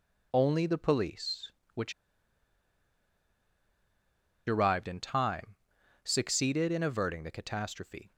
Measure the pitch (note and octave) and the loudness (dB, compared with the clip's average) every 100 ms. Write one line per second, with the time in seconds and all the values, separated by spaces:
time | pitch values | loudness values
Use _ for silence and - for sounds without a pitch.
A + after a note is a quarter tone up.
0 | _ _ _ B2 C#3 D#3 E3 E3 - C#3 | _ _ _ 4 4 4 2 0 2 2
1 | F2 - - - - _ _ - A2+ - | 2 -4 -8 -6 -10 _ _ -6 -6 -8
2 | _ _ _ _ _ _ _ _ _ _ | _ _ _ _ _ _ _ _ _ _
3 | _ _ _ _ _ _ _ _ _ _ | _ _ _ _ _ _ _ _ _ _
4 | _ _ _ _ - A2 G2+ F2+ F2+ F2+ | _ _ _ _ -2 4 4 4 -2 -8
5 | - C3+ B2 F2 - - _ _ _ _ | -2 0 0 -4 -10 -20 _ _ _ _
6 | - - - - C3+ C#3+ E3 E3 D#3+ A2 | -2 -2 0 0 0 2 0 0 0 0
7 | G2+ E2+ D#2+ - - G#2+ G#2+ - - - | -2 -2 -8 -10 -6 -4 -4 -8 -12 -12
8 | - | -14